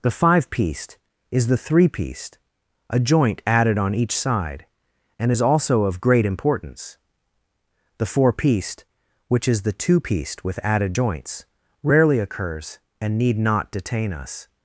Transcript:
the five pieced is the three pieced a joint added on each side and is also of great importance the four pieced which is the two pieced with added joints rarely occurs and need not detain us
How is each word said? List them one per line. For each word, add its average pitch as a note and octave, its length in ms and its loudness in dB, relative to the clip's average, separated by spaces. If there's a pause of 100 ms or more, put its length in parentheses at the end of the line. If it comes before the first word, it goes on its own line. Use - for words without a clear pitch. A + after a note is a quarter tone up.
the B2 80 2
five E3+ 380 2
pieced - 480 -4 (320)
is B2 180 0
the B2 100 2
three E3+ 300 4
pieced - 500 -8 (560)
a B2 60 2
joint B2 480 2
added A2+ 300 2
on G2+ 180 0
each A2+ 160 -2
side E2+ 540 -4 (520)
and A#2 140 0
is A#2 100 0
also B2+ 440 2
of F2+ 160 -2
great B2 260 4
importance F#2+ 720 -4 (1000)
the A2 80 -2
four C3 260 2
pieced - 520 -2 (440)
which B2 200 0
is A2 140 0
the G#2 100 -2
two F3 280 2
pieced - 440 -4
with F#2 220 -6
added G2+ 300 0
joints F#2 540 -4 (360)
rarely D3 380 4
occurs E2+ 580 -6 (240)
and G#2+ 160 0
need A#2 220 0
not G#2+ 320 0
detain G#2+ 420 -4
us - 340 -12 (160)